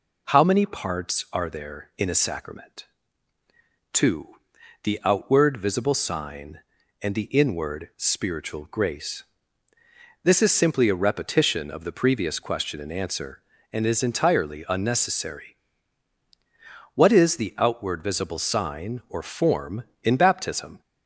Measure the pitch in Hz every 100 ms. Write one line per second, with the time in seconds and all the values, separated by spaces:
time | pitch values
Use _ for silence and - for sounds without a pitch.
0 | _ _ - 139 170 196 202 - 98 90
1 | 90 - - 90 85 80 73 73 - -
2 | 95 82 - 76 - - - - - _
3 | _ _ _ _ _ _ _ _ _ -
4 | 135 78 - - _ _ - _ - 104
5 | 92 101 - 135 147 127 101 107 139 139
6 | - 82 73 73 73 80 _ _ _ _
7 | 104 101 107 135 143 85 76 76 - _
8 | - - 98 80 - 78 76 107 95 71
9 | - - - _ _ _ _ _ _ _
10 | - _ 165 185 214 - 165 143 117 92
11 | 98 - - - 147 - 73 80 85 -
12 | 131 127 82 - - 80 - 76 73 87
13 | 92 - 69 67 _ _ _ 110 110 117
14 | 123 - 170 147 76 76 80 92 107 120
15 | - - 90 73 - _ _ _ _ _
16 | _ _ _ _ _ _ - - - -
17 | 180 220 170 - 98 - 117 117 98 85
18 | 98 92 92 80 - 110 87 73 95 123
19 | _ 87 - - 170 87 69 104 - _
20 | - 127 180 190 - - 78 78 _ _